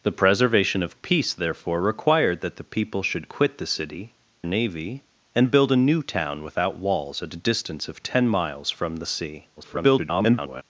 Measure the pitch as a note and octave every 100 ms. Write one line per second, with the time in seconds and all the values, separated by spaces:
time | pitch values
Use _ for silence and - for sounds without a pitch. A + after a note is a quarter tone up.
0 | G#2+ - F#2+ G2 A#2+ A2 G2 G2 F2 -
1 | - F3 - - E2+ D#2 - E2+ G2 G#2+
2 | - D#3+ A2+ E2 F2+ - - A2 G#2+ G2+
3 | F#2 F2+ - - C#3+ - E2 - D#2 D#2
4 | A#2 _ _ _ E2+ G2+ A#2 E2 E2+ C3+
5 | _ _ _ A#2+ B2+ C#3 C3+ C3 C3 D#3+
6 | - G2 D2+ D2 D2+ F2 F2+ - F#2+ F2+
7 | C#2+ C#2+ D#2+ E2 A2+ A#2 - D#2 - D#2+
8 | - B2+ B2 G2 D#2+ C#2+ D2 - E2+ E2
9 | D#2+ - D#2 D2+ _ - - E2+ G#2+ C#3
10 | D2+ F2 A2 A#2+ D2 C2